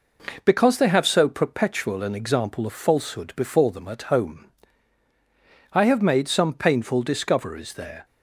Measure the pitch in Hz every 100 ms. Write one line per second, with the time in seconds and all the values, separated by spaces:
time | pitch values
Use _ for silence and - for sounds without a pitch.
0 | _ _ - - - 190 247 247 233 185
1 | - - 151 - 147 - 127 - - 95
2 | 104 101 110 131 107 - 107 - - 151
3 | - - 85 - 127 165 131 90 87 117
4 | - 135 87 78 - _ _ _ _ _
5 | _ _ _ _ _ _ _ 175 214 262
6 | 202 135 139 - 165 - 170 131 113 127
7 | 120 139 - 151 90 80 82 - 78 78
8 | - _